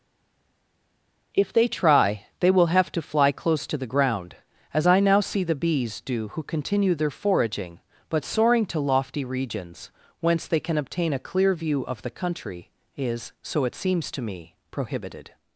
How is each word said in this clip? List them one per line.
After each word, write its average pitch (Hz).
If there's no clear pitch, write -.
If 196
they 226
try, 127
they 185
will 185
have 175
to 165
fly 143
close 160
to -
the 123
ground, 117
as 156
I 185
now 202
see 196
the 156
Bees 139
do 113
who 156
continue 190
their 151
foraging; 113
but 156
soaring 226
to 165
lofty 139
regions, 120
whence 170
they 156
can 160
obtain 156
a -
clear 190
view 151
of 127
the 120
country, 110
is, 117
so 143
it 123
seems 180
to 131
me, 92
prohibited. 98